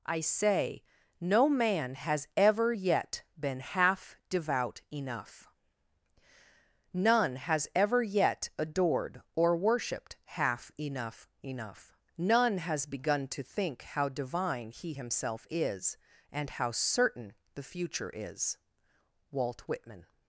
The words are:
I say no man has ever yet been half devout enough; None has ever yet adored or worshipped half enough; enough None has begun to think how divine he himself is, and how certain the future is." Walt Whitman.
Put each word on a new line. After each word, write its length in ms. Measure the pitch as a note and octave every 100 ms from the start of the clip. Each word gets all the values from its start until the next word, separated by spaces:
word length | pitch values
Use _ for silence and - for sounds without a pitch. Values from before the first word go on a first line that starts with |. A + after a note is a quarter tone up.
I 140 | - E3
say 600 | D#3+ - G#3 F#3 B2+ - _ _ _ _
no 280 | E3+ G#3 D4
man 460 | C#4 A3+ F#3 B2+
has 340 | C3+ D3 D3+ -
ever 380 | - G3+ G#3+ A#3
yet 520 | A3+ F#3 C#3+ - - _ -
been 220 | C#3+ C3
half 560 | B2+ F#3+ F3+ F#3+ - - _
devout 520 | F3+ D#3 C3+ B2 - _
enough; 560 | D3 C3+ A#2 - - - _ _ _ _ _ _ _ _ - - _ _ _ _
None 420 | F3+ G#3 A#3 D#3+ C3
has 320 | F3 D#3 - F3
ever 260 | G3+ B3
yet 480 | A3 G3+ C#3+ - - -
adored 640 | D#3 E3 F3 B2+ D#2+ B2+ _ -
or 200 | E3+ E3+
worshipped 600 | G3+ A#3 - A#2+ - - -
half 460 | - C#3 A#2+ - -
enough; 480 | D3 C3+ A2+ - - _
enough 500 | C3+ B2+ G#2+ F#2+ - _ _ -
None 420 | F3+ A#3 B3 F#3+
has 260 | E3 D3+ D3
begun 420 | C#3 C#3+ D3 C3+
to 140 | -
think 380 | C3 - F#3 B2
how 280 | - D#3 C#3+
divine 640 | C3+ C3 E3+ F#3 B2+ A2+
he 220 | - E3+
himself 560 | C#3 B2 - B2+ A2+ -
is, 480 | E3 C#3 F#2+ - - _ _ _
and 200 | D3 C#3+
how 200 | - B2
certain 640 | A#2 - - B3 B2 G#2+ - _
the 80 | -
future 480 | C#3 F3 E3+ - G#2
is." 440 | G#2 F#2+ F2+ - - _ _ _ _ _ _ _
Walt 300 | C#3 B2 - -
Whitman. 400 | - - G2 - _